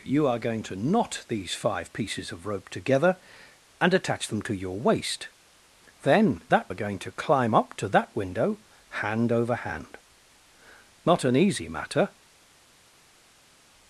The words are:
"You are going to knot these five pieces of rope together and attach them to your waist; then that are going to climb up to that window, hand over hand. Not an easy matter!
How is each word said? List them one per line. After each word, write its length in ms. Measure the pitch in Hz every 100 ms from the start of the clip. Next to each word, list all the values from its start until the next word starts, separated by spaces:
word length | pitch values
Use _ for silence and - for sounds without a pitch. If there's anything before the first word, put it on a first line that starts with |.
"You 240 | - 139 143
are 120 | 120
going 240 | 117 113
to 120 | -
knot 500 | 95 123 226 202 - -
these 260 | 113 87
five 400 | - 120 92 85
pieces 380 | - 107 - -
of 140 | 95
rope 240 | 95 98 -
together 500 | 107 95 135 175 180 - - - - _ _
and 140 | 175
attach 340 | 180 - 107 -
them 140 | 107
to 100 | -
your 260 | 98 92 92
waist; 500 | 170 151 - - - _ _ _ _ _ - _
then 400 | 139 165 208 110 -
that 260 | 202 -
are 80 |
going 240 | 95 104 98
to 120 | -
climb 440 | - - 139 120
up 200 | 123 - -
to 120 | 104
that 260 | 175 -
window, 460 | 120 95 87 165 214 _ - _
hand 420 | - 104 110 117
over 240 | 117 120
hand. 420 | 117 101 80 65 - _ _ _ _ _ _ - - - _
Not 180 | - 170
an 120 | 135 127
easy 320 | 196 - 80
matter! 420 | 78 - - 196 _ _ _ _ _ _ _ _ _ _ _ _ _ _ _ _ _